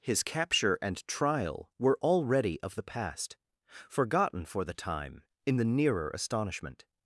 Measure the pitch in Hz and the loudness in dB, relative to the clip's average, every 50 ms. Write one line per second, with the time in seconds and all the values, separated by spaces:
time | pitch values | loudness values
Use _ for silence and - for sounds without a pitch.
0 | - - 113 - - - - 156 165 175 - - - 101 92 - - 101 92 - | 0 0 0 0 0 -2 -2 -4 -2 0 0 2 4 4 4 2 0 -4 -4 -4
1 | - - - - 147 143 156 143 98 80 - - - _ _ - 120 131 135 - | -6 -8 -2 0 0 2 2 0 0 -2 -4 -6 -12 _ _ 2 4 4 4 4
2 | - 156 180 180 151 117 131 135 117 98 80 - - 95 - - - - - 120 | 4 4 4 4 4 4 2 4 4 2 -2 -2 -6 -6 -6 -8 -10 -6 -6 -4
3 | 107 82 - - - - - _ _ _ _ _ _ _ - - - - - - | -4 -4 -4 -6 -10 -10 -10 _ _ _ _ _ _ _ -20 -20 -20 -6 0 0
4 | 131 107 151 180 202 - - 90 82 - - 101 92 - 87 - - 92 82 76 | 0 2 4 2 2 2 -2 -6 -8 -4 -2 -2 -2 -2 -4 -6 -4 -4 -4 -4
5 | 71 67 - - _ _ _ _ _ 139 131 123 113 113 120 139 151 147 113 87 | -4 -8 -12 -16 _ _ _ _ _ 0 2 2 2 2 2 4 4 2 2 0
6 | 78 73 - - - - 123 110 107 95 - - - 71 62 - - _ _ _ | -2 -4 -4 -6 -6 -2 -2 -2 -2 -2 -4 -8 -10 -12 -12 -14 -20 _ _ _
7 | _ | _